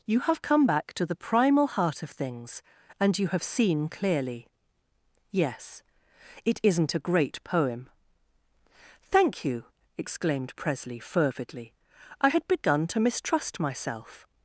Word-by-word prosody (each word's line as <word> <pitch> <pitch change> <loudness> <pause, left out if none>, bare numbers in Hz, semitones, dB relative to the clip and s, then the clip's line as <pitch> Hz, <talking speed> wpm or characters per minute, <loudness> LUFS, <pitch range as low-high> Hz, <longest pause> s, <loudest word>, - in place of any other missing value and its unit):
You 230 +2 +2
have 325 +1 0
come 295 -2 +5
back 150 - +1
to 180 - 0
the 175 - -4
primal 270 - +4
heart 175 - -1
of 155 - -9
things, 120 -3 -8 0.4
and 200 -1 +3
you 195 -3 +1
have 180 -2 -2
seen 165 - +1
clearly. 135 - -2 0.8
Yes, - - -3 0.6
it 230 +1 +1
isn't 170 -7 +3
a - - +1
great 165 -3 0
poem." 130 -7 -1 1.1
"Thank 385 - +3
you," 120 -5 -3 0.3
exclaimed 135 -6 -3
Presley 125 -5 -5
fervidly. 125 -5 -3 0.5
"I 275 - +7
had 335 +4 +1
begun 160 - +2
to 225 - -1
mistrust 245 - 0
myself." 130 -6 -6
170 Hz, 135 wpm, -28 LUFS, -, 1.1 s, I